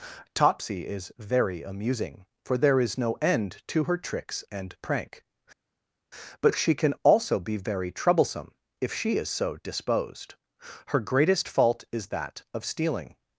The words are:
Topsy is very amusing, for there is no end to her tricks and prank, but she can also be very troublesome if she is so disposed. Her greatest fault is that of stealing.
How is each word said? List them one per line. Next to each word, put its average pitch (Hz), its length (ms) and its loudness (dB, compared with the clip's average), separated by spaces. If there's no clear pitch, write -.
Topsy 113 540 2
is - 320 -6
very 107 420 0
amusing, 98 640 -4
for 127 140 0
there 135 220 4
is 120 180 0
no 117 240 0
end 131 460 0
to 156 160 0
her 175 160 -2
tricks - 520 -8
and 95 300 -8
prank, - 420 -6
but 143 120 6
she - 200 2
can 143 180 2
also 151 380 6
be 107 160 -4
very 95 340 -4
troublesome 143 640 2
if 127 100 -2
she 226 240 -2
is 80 140 -4
so 85 280 -2
disposed. 90 760 -4
Her 135 120 2
greatest 143 480 2
fault 120 440 2
is 110 160 -4
that 76 340 -6
of 110 140 -6
stealing. 113 500 -4